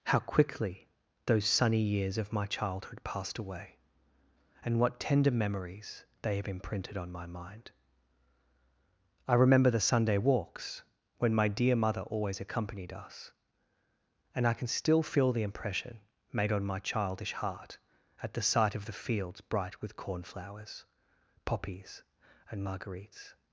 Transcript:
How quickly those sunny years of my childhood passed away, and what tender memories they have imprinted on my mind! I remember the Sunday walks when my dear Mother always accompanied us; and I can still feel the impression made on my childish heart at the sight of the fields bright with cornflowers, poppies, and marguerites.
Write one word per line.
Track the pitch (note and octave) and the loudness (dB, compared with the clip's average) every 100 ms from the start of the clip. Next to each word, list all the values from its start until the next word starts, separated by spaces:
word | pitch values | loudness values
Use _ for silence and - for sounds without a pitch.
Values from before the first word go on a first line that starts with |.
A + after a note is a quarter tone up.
How | - A#2+ | 2 0
quickly | - - D3 - G#2+ F2+ - _ _ _ | 4 2 2 2 -4 -4 -18 _ _ _
those | - A2 | 2 2
sunny | G2+ - A#2 A2+ | 4 2 4 4
years | G#2+ G2+ G2 G2+ | 2 2 0 -2
of | G#2 | -2
my | G#2+ | -2
childhood | G2+ - G2+ F#2 - A2 | -2 -2 -2 -4 -8 -12
passed | - G2+ F#2+ - | -8 -6 -6 -8
away, | F#2+ F2 - _ _ _ _ _ _ _ _ _ | -8 -8 -12 _ _ _ _ _ _ _ _ _
and | A#2+ A#2 | 0 4
what | A#2+ - | 2 2
tender | - C#3+ C#3 | 2 4 4
memories | A#2+ G#2 G2 F2+ G2+ - - - _ | 2 0 -2 -6 -10 -14 -16 -20 _
they | A2 G2+ | -2 -2
have | G2+ | -2
imprinted | F#2 - G2+ F#2+ G2 | -6 -4 -4 -4 -6
on | F2+ | -6
my | F2 F2 | -8 -8
mind! | F2 F2 G#2+ - _ _ _ _ _ _ _ _ _ _ _ _ _ _ _ - | -10 -12 -14 -18 _ _ _ _ _ _ _ _ _ _ _ _ _ _ _ 2
I | |
remember | B2 B2+ C3 C3 | 6 8 8 8
the | A2+ | 4
Sunday | - A#2+ A2 G2+ | 2 4 4 4
walks | A#2+ B2 E2+ - - - _ _ _ _ | 4 2 0 -12 -14 -14 _ _ _ _
when | A#2 | 2
my | A2 G#2+ | 4 2
dear | G#2 B2 | 2 2
Mother | A#2+ A2 G2+ | 4 2 0
always | - A2 G2+ G2 | -4 -2 -2 -4
accompanied | - - G#2 G2+ F2+ | -4 -4 -4 -6 -8
us; | F#2 G2+ - - _ _ _ _ _ _ _ _ _ _ | -10 -12 -16 -18 _ _ _ _ _ _ _ _ _ _
and | B2+ A#2+ | 0 0
I | |
can | A2+ A#2+ | 0 -4
still | - - D#3+ | 0 4 4
feel | D#3 C#3+ C3 | 4 2 4
the | A#2 | 2
impression | G#2 - G#2+ F#2+ - A2+ _ _ _ | -2 -4 -4 -4 -6 -14 _ _ _
made | A#2 G#2 | -2 0
on | G#2 | 0
my | G2 F#2+ | 0 -4
childish | - A2+ G2 F#2 G2 | -4 -2 -2 -4 -8
heart | - G2+ F2+ - - _ _ _ _ | -4 -6 -6 -14 -20 _ _ _ _
at | A2+ | -6
the | - | -4
sight | - A#2+ G#2+ | 0 2 2
of | G#2+ G2+ | 0 -8
the | - | -8
fields | - A2 F2+ - | -2 -2 -2 -10
bright | _ G#2 F#2 - | _ -2 -2 -8
with | G#2+ - | -10 -8
cornflowers, | - F2 E2+ F#2 F#2+ G2+ G#2+ - - _ _ _ _ _ | -6 -6 -6 -12 -12 -12 -14 -16 -20 _ _ _ _ _
poppies, | - - - F#2 - - _ _ _ - - | -4 -4 -4 -10 -14 -20 _ _ _ -20 -10
and | G#2 | -6
marguerites. | G2 F#2 G2+ F#2 G2+ - - - _ | -6 -6 -8 -12 -14 -20 -20 -20 _